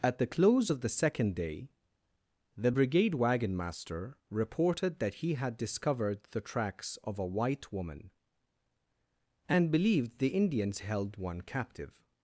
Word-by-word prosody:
At 125 +1 +2
the 125 - +2
close 215 - +5
of 145 -6 0
the 115 - -1
second 120 - +1
day, 85 - -6 0.9
the 120 +4 +3
brigade 135 - +4
wagon 120 -6 +2
master 85 - -7
reported 165 - 0
that 100 -2 -1
he 165 +5 -2
had 125 -4 -4
discovered 110 -2 -2
the - - -3
tracks - - -5
of 105 -2 -7
a 95 - -2
white 115 +7 -2
woman, 90 -2 -8 1.4
and 175 -3 +5
believed 155 - +3
the 135 0 +3
Indians 120 - +1
held 100 +1 -4
one 90 -2 -6
captive. - - -8
120 Hz, 140 wpm, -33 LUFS, 100-150 Hz, 1.4 s, close